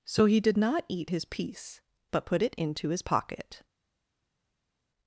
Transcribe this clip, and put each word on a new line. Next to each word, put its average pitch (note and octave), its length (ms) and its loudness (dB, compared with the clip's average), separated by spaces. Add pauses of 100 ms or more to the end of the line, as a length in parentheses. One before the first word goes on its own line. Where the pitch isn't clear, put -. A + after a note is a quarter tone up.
So - 200 4
he G#3+ 140 6
did G#3 180 2
not A#3 300 2
eat F3 240 -6
his F3 160 -2
piece, - 560 -10 (300)
but - 180 -2
put F3 160 0
it A#3 140 0
into D3+ 340 -4
his F3 120 -4
pocket. - 600 -4 (1500)